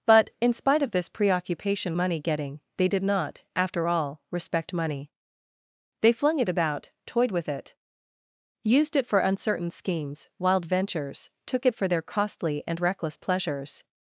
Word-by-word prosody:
But, 220 -1 +8
in 240 0 +5
spite 275 +5 +3
of 275 -4 0
this 180 -3 0
preoccupation 185 -2 0
money 175 -2 0
getting, 150 -2 -3 0.2
they 185 -1 +4
did 195 0 0
not, 195 -1 0
after 175 -2 +1
all, 155 -4 -1
respect 175 0 -2
money. 150 -4 -3 0.9
They 225 +1 +8
flung 290 +6 +2
it 235 - +2
about, 160 -4 -1
toyed 245 -2 +1
with 170 -3 -2
it, 140 -2 -6 0.9
used 295 +7 +4
it 270 -3 +4
for 200 -5 +4
uncertain 190 -2 0
schemes, 155 -5 -5
wild 185 -1 +2
ventures, 175 -5 -2 0.2
took 255 +1 -2
it 250 -3 +5
for 190 - 0
their 175 -2 +1
costly 170 -7 -2
and 165 0 -3
reckless 175 -3 -1
pleasures. 150 -7 -2
180 Hz, 160 wpm, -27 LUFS, 165-205 Hz, 0.9 s, But